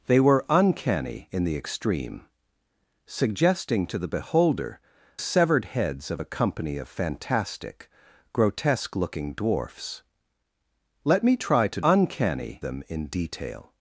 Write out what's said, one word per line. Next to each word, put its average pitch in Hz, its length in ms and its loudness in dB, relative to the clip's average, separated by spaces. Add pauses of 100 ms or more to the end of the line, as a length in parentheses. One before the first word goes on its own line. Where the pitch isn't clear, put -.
They 127 120 6
were 135 300 6
uncanny 101 800 2
in 92 120 0
the 82 120 0
extreme, 69 680 -4 (800)
suggesting 120 840 0
to - 120 -6
the 85 80 -4
beholder 82 720 0 (380)
severed 160 480 2
heads 78 440 -4
of 82 120 -4
a 85 40 -6
company 82 540 -2
of 65 100 -8
fantastic, - 1000 -4 (420)
grotesque 117 640 0
looking 80 380 -4
dwarfs. - 680 -4 (1000)
Let 185 200 2
me 247 120 4
try 120 320 2
to - 160 -4
uncanny 107 760 2
them 67 280 -6
in 78 200 -6
detail. 78 720 -6